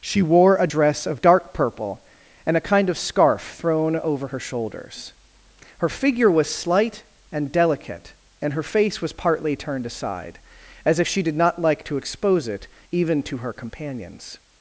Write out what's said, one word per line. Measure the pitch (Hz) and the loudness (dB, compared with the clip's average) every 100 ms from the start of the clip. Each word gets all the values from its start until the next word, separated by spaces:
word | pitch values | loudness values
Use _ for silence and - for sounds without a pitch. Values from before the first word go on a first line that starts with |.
She | - 202 | -2 0
wore | 165 175 185 190 | 4 6 6 4
a | |
dress | 180 151 147 147 | 2 2 2 2
of | - 143 | -6 2
dark | 180 185 - | 6 6 2
purple, | - 127 - 104 98 _ _ _ _ - | -2 -2 -2 -8 -8 _ _ _ _ -2
and | 165 | -2
a | |
kind | - 202 190 | 2 2 2
of | 160 | -4
scarf | - - 156 107 - - | -4 4 4 4 -6 -4
thrown | 170 160 160 160 | -2 0 0 -2
over | 160 139 135 | -2 -4 -4
her | 131 | -8
shoulders; | - 123 110 - - - - _ _ _ _ _ - - | -6 -6 -6 -8 -14 -16 -18 _ _ _ _ _ -20 -4
her | 170 | -4
figure | - 277 240 226 | 0 0 4 4
was | 160 147 | 6 2
slight | - 170 180 226 - _ _ _ | -4 0 2 0 -4 _ _ _
and | 151 139 | -6 -2
delicate, | 170 170 143 - 85 - - _ _ | 2 2 2 -4 -14 -16 -20 _ _
and | 147 | -6
her | 147 | -4
face | 151 214 208 - | -2 0 0 0
was | 160 | -8
partly | - 175 156 151 139 | -2 -2 0 -2 -4
turned | - 135 117 | -6 -6 -6
aside, | - 120 92 85 - - - - - | -8 -8 -8 -10 -18 -20 -20 -20 -4
as | 143 160 | 0 2
if | 170 | 0
she | 202 | 0
did | 160 | -2
not | 151 170 170 | 2 0 2
like | 165 147 | 0 0
to | - 143 | -4 -6
expose | - - 202 185 117 | -6 -4 0 2 0
it | 101 - - _ | -8 -10 -20 _
even | 175 165 151 | -2 0 0
to | 139 127 | -2 -8
her | 127 | -8
companions. | - 117 - 151 123 85 85 - - _ _ | -10 -14 -10 -10 -10 -12 -16 -20 -20 _ _